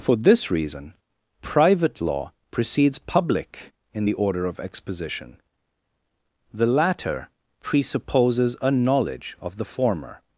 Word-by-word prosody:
For 125 - +3
this 210 - +5
reason 75 -4 -4 0.5
private 160 - +3
law 70 -4 -3 0.2
precedes 140 +4 +2
public - - -2 0.2
in 105 -1 -2
the 105 - +2
order 95 -3 -1
of 90 -2 -6
exposition. 80 -9 -8 1.1
The 115 +2 +1
latter 155 +9 0 0.3
presupposes 125 -3 +1
a 130 - +2
knowledge 130 - 0
of 90 +2 -9
the 110 - -5
former. 115 - -3
120 Hz, 115 wpm, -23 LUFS, 90-135 Hz, 1.1 s, this